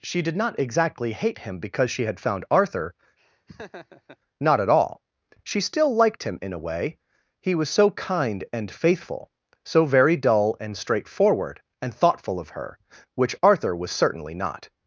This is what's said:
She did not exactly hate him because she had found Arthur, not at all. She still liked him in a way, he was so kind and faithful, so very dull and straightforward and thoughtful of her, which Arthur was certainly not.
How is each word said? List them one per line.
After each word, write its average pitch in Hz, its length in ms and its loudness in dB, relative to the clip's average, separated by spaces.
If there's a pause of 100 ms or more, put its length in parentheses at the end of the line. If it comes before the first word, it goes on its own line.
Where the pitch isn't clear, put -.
She 175 200 -4
did 156 120 -2
not 220 220 -2
exactly 131 560 -2
hate 220 240 -4
him 92 220 -10
because 113 320 -2
she 120 140 -2
had 107 140 -6
found 98 300 -4
Arthur, 160 460 0 (1500)
not 143 180 4
at 95 80 0
all. - 320 2 (420)
She - 200 -4
still 294 340 0
liked 226 280 2
him 95 180 -4
in 95 100 -6
a 87 60 -6
way, 85 400 -4 (420)
he 185 160 -2
was 156 140 -2
so 208 220 4
kind 127 600 -4
and 107 180 -6
faithful, - 640 -2 (320)
so 160 220 4
very 139 320 4
dull 110 420 2
and 104 160 -8
straightforward 107 840 0 (200)
and 127 120 -6
thoughtful 107 460 0
of 82 200 -12
her, - 180 -10 (380)
which 127 260 0
Arthur 170 320 4
was 87 180 -6
certainly 80 420 -2
not. 87 340 -6 (180)